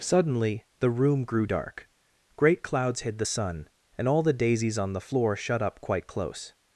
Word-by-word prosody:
Suddenly 115 - +2
the 125 - +4
room 135 +2 +2
grew 115 -3 0
dark, 105 - -4 0.5
great 155 +4 +5
clouds 125 -1 -1
hid 115 -2 -6
the 110 - 0
sun, 90 -8 -2 0.3
and 125 - -2
all 150 +4 +4
the 160 -2 +4
daisies 115 -3 +1
on 95 -1 -2
the 95 - -4
floor 115 -6 0
shut 115 +2 -2
up 100 - -4
quite - - -3
close. - - -7
115 Hz, 185 wpm, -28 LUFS, 110-130 Hz, 0.5 s, great